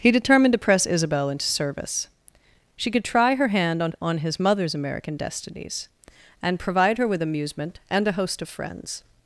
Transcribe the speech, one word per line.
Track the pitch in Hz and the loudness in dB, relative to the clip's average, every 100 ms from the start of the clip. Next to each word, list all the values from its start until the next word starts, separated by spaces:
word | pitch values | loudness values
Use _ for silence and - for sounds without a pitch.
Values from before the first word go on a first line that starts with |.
He | 240 | 6
determined | 240 - 269 262 | 4 6 6 6
to | 226 | 4
press | - 190 - | 4 2 2
Isabel | 175 160 147 139 | 0 0 0 -2
into | 139 | -2
service. | - - 143 139 - - - _ _ _ _ _ _ | -4 -2 -4 -4 -6 -8 -8 _ _ _ _ _ _
She | - 240 | -8 -2
could | 226 | -2
try | - 233 240 | 0 2 4
her | 269 269 | 4 2
hand | 196 170 165 | 2 2 0
on | 165 - | -2 -2
on | 165 165 | -4 -2
his | 160 156 | -2 0
mother's | 190 202 165 | 2 2 0
American | 147 143 139 - | -4 -6 -6 -8
destinies, | 147 - - - - - - - _ - _ - _ | -8 -6 -8 -12 -14 -10 -10 -12 _ -20 _ -20 _
and | 175 185 | -4 -2
provide | - 185 190 226 | 0 2 2 2
her | 240 | 0
with | 180 | 0
amusement | 160 151 147 - 156 - _ | -2 -2 -4 -6 -8 -10 _
and | 196 208 | 0 0
a | |
host | 202 185 - | 0 -4 -4
of | 160 | -8
friends. | - - - - - _ _ | -8 -10 -10 -12 -14 _ _